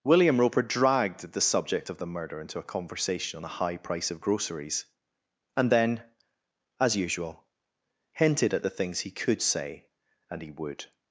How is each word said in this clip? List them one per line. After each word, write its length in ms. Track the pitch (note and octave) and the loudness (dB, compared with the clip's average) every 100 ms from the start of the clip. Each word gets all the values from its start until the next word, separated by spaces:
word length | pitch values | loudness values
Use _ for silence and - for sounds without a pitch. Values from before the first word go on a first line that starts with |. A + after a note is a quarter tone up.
William 360 | C3 F3 E3+ B2+ | 6 6 8 6
Roper 240 | A#2+ C3 | 4 4
dragged 680 | A2+ B2 C3 C3+ G2+ F2 E2+ | 0 2 4 4 2 -4 -8
the 80 | G2+ | -2
subject 480 | - F#2+ E2 F2 - | 2 0 0 -2 -2
of 100 | E2+ | -8
the 80 | E2+ | -6
murder 340 | F2 D#2+ D#2 | -6 -6 -8
into 160 | D#2 E2+ | -8 -8
a 60 | |
conversation 760 | - G2 F2 - - F2+ - D#2+ | -6 -6 -6 -6 -4 -2 -6 -8
on 60 | |
the 180 | E2 - | -10 -4
high 180 | F2+ F2 | -4 -4
price 340 | - E2+ - | -6 -4 -4
of 100 | E2 | -4
groceries, 640 | G#2 G#2 - D#2+ D2+ - - _ _ _ _ _ _ - | 0 0 -2 -6 -6 -6 -8 _ _ _ _ _ _ 0
and 160 | B2 | 4
then, 320 | A#2 A2+ A#2 - _ _ _ _ _ _ _ | 4 4 -2 -8 _ _ _ _ _ _ _
as 160 | B2+ | 2
usual, 500 | G#2 F2 F2+ E2 E2+ _ _ _ _ _ _ _ | 2 -2 -4 -6 -10 _ _ _ _ _ _ _
hinted 400 | - D#3 C#3+ A2+ | 2 2 4 2
at 80 | F2+ | 2
the 80 | F#2+ | -2
things 320 | - F2+ F2 | -4 -4 -4
he 100 | G2 | -10
could 300 | - - G#2 | -4 -2 0
say 460 | - - C#2+ D#2 _ _ _ _ _ | 0 -2 -6 -12 _ _ _ _ _
and 140 | F2 | -10
he 80 | D#2+ | -10
would. 340 | D2+ D2+ C#2+ - _ _ | -8 -8 -8 -16 _ _